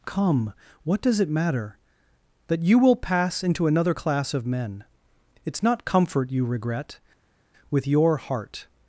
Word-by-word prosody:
Come, 145 - 0 0.3
what 180 +7 -1
does 245 -5 +2
it 200 - +1
matter, 150 -10 -2 0.7
that 165 0 -1
you 205 +9 +6
will 255 -1 +7
pass 180 -3 -1
into 175 -2 +1
another 170 +3 +2
class 145 -4 -2
of 130 -4 -3
men? 115 -5 -5 0.6
It's - - -6
not 235 +2 +1
comfort 145 -8 +1
you 130 -1 0
regret, 120 -1 -5 0.7
with 140 -2 0
your 155 +3 +4
heart! 130 -6 -8
155 Hz, 150 wpm, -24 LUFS, 125-180 Hz, 0.7 s, will